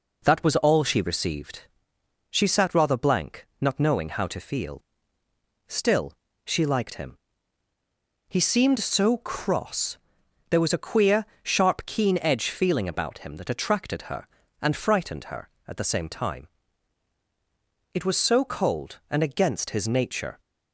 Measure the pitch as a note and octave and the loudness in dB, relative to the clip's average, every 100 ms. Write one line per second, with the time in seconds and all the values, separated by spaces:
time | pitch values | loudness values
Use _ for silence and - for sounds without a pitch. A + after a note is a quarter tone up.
0 | _ _ - D#3+ E3 - D3+ D#3+ D3 A2+ | _ _ 2 4 2 4 4 4 2 0
1 | F2+ F2 F2+ D2 C2+ - - _ _ _ | 0 -2 -4 -4 -10 -18 -20 _ _ _
2 | _ _ _ - G3 - F#3 E3+ D3+ C3 | _ _ _ 0 2 2 2 2 2 2
3 | C#3+ A#2 D2 - - _ C#3 - D3+ A2+ | 2 0 -2 -14 -20 _ -2 2 2 2
4 | D#2+ - F#2 F2+ - C#3 D2 C#2+ _ _ | -2 -4 -4 -4 -6 -6 -4 -8 _ _
5 | _ _ _ _ _ _ _ - A#3+ D#3+ | _ _ _ _ _ _ _ -2 2 2
6 | C#2+ _ _ _ - - D3+ C3+ A2+ - | 0 _ _ _ -6 -2 2 0 -2 -10
7 | C2+ - _ _ _ _ _ _ _ _ | -12 -14 _ _ _ _ _ _ _ _
8 | _ _ _ F#3 - A#3+ C4 C4+ - - | _ _ _ -2 0 4 4 2 0 2
9 | G3+ A#3+ - - - D#3 - - - - | 2 2 -4 -6 0 -2 -2 -6 -6 -8
10 | _ _ _ _ _ E3+ E3 E3+ - A3+ | _ _ _ _ _ 2 2 0 0 2
11 | G3 G#3 G#3 _ - - F#3 - - - | 4 4 0 _ -4 2 2 2 -6 0
12 | G3+ F#3 D#3+ B2 - - F#3 C#3+ F#2 E2+ | 2 2 2 0 -2 0 2 2 0 -4
13 | D#2+ - D2+ D2+ F2+ B2 - G3 - F#2+ | -6 -8 -12 -10 -6 -4 0 -2 -2 -8
14 | - - - _ _ _ D3+ D3 - G#3 | -6 -10 -10 _ _ _ -2 0 2 0
15 | - D2 - B1 - _ - F2 - G2 | 0 -10 -8 -12 -12 _ -14 -6 -4 -2
16 | D#2+ - G#2+ C2 C#2 _ _ _ _ _ | -4 -4 -6 -6 -16 _ _ _ _ _
17 | _ _ _ _ _ _ _ _ _ F3+ | _ _ _ _ _ _ _ _ _ -4
18 | F#3 F#3 - A#3+ C#4 - E3+ D#2+ C2+ - | -2 0 2 2 2 0 0 0 -6 -16
19 | _ D3 D3+ - F#3 G#2 - A2 G2+ B2+ | _ -2 0 2 0 0 -4 -2 0 0
20 | B2+ - C#2 - _ _ _ | 0 -4 -8 -12 _ _ _